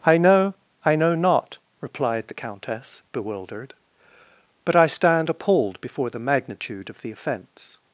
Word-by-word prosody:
"I 160 Hz, 0 st, +7 dB
know 190 Hz, +3 st, +6 dB, 0.3 s
I 155 Hz, -1 st, +4 dB
know 165 Hz, +2 st, +3 dB
not," 175 Hz, +2 st, +1 dB, 0.2 s
replied 115 Hz, -1 st, -3 dB
the -, -, -12 dB
Countess, 110 Hz, 0 st, -10 dB
bewildered; 100 Hz, -3 st, -8 dB, 0.9 s
"but 170 Hz, -, +1 dB
I 165 Hz, -1 st, +9 dB
stand 165 Hz, 0 st, +3 dB
appalled 165 Hz, -, +1 dB
before 125 Hz, 0 st, -5 dB
the 120 Hz, -, -9 dB
magnitude 115 Hz, -6 st, -3 dB
of -, -, -16 dB
the 115 Hz, -, -8 dB
offence." 110 Hz, -, -9 dB
155 Hz, 145 wpm, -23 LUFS, 110-170 Hz, 0.9 s, I